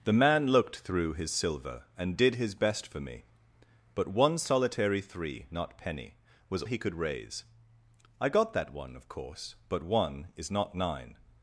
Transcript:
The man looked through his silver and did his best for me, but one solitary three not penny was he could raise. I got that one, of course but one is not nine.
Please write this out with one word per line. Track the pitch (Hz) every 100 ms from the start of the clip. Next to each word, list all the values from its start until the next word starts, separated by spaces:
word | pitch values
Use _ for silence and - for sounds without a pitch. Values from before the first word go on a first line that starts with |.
The | -
man | 110 139 151 139
looked | 131 - -
through | - 90 82
his | 76 80
silver | - 90 73 65 60 -
and | - 90 90
did | 127
his | 120 113
best | 95 107 107 -
for | 78
me, | 69 60 - _ _ _ - _ _
but | - -
one | 98 143 165
solitary | - 135 123 - 104 98
three | 98 90 80 62 64
not | 82 80 -
penny | 90 73 55 - _ - _
was | 95
he | 104 120
could | 104
raise. | 82 80 65 53 - - - - - _ _ - _
I | 139
got | 202 220
that | 98 78
one, | 71 65 64
of | -
course | - 64 76 - - _
but | 90
one | 82 110 80 69 85 -
is | 82
not | 101 101 92
nine. | 90 69 58 - - -